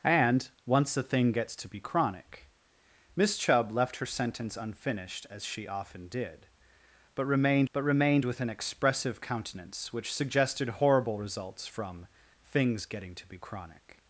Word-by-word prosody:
And, 130 -5 +5 0.2
once 140 +2 +3
a 135 - +1
thing 125 -2 +3
gets 115 0 -2
to - - -8
be 105 - -12
chronic" - - -2 0.7
Miss 205 +3 +4
Chubb 115 -3 +4
left 125 +2 0
her 130 - -4
sentence 120 -3 -4
unfinished, 105 -3 -6
as 105 +1 -9
she 105 0 -6
often 100 -2 -9
did; 120 +5 -7 0.7
but 135 - -2
remained 140 0 +4
but 140 - -2
remained 145 -1 +5
with 125 +1 -3
an 125 - -1
expressive 135 +3 0
countenance, 110 -7 -7
which 115 -1 -5
suggested 135 -1 +1
horrible 130 -3 +3
results 100 -2 -7
from 90 -5 -9 0.4
"things 120 -10 +1
getting 95 -5 -10
to 90 - -13
be 95 -1 -16
chronic." 85 -5 -14
120 Hz, 155 wpm, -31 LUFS, 105-135 Hz, 0.7 s, And